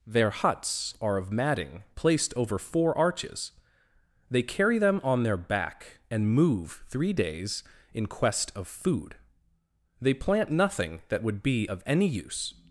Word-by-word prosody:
Their 110 -1 +3
huts - - 0
are 105 -3 0
of 95 +1 -5
matting 125 -2 -1
placed 160 -2 +3
over 115 -5 -1
four 165 - +1
arches. 170 +3 0 0.8
They 125 -1 +2
carry 200 - +3
them 200 -3 +4
on 130 -2 +2
their 110 -4 +1
back 85 0 -4
and 110 -1 +1
move 120 - +2
three 165 +10 -1
days 100 - -2 0.3
in 110 -2 -3
quest - - 0
of - - -9
food; - - -3 0.8
they 135 +1 +4
plant 195 +7 +1
nothing 160 - +1
that - - -1
would 105 -3 -3
be 120 -6 +1
of 95 -4 -7
any 170 +9 +4
use. 170 - -4
125 Hz, 150 wpm, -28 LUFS, 105-165 Hz, 0.8 s, them